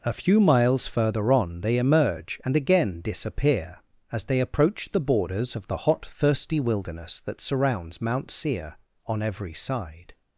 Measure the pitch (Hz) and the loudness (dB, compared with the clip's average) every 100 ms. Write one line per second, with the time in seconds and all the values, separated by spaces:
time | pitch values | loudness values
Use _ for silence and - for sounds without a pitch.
0 | 120 - - 214 190 127 120 131 - 120 | -4 -2 2 6 6 6 4 2 0 0
1 | 110 107 107 131 87 87 104 120 127 156 | 0 0 2 2 2 -4 -2 0 4 4
2 | 123 78 80 - 131 143 135 185 117 85 | 2 -2 -10 -8 -2 -2 2 2 2 -4
3 | 95 92 - - 147 113 82 - _ _ | -6 -4 -4 0 2 2 -4 -14 _ _
4 | _ - - 131 127 - 156 - - 190 | _ -6 -2 0 0 2 2 2 -4 -2
5 | 139 117 87 95 - - - - - - | 2 0 0 -2 -4 -6 -6 0 2 0
6 | - - 147 143 - 156 120 107 90 82 | -4 0 2 2 -2 -2 0 -2 -4 -10
7 | 85 - - - - 131 135 107 82 - | -10 -10 -10 -6 -4 0 0 0 -6 -6
8 | 113 127 - - 156 101 78 - _ _ | -2 -2 -2 -4 -2 -4 -6 -14 _ _
9 | - 107 107 98 92 82 - 131 80 80 | -6 -2 -2 -4 -8 -4 -4 -4 -6 -14
10 | 82 - _ | -20 -20 _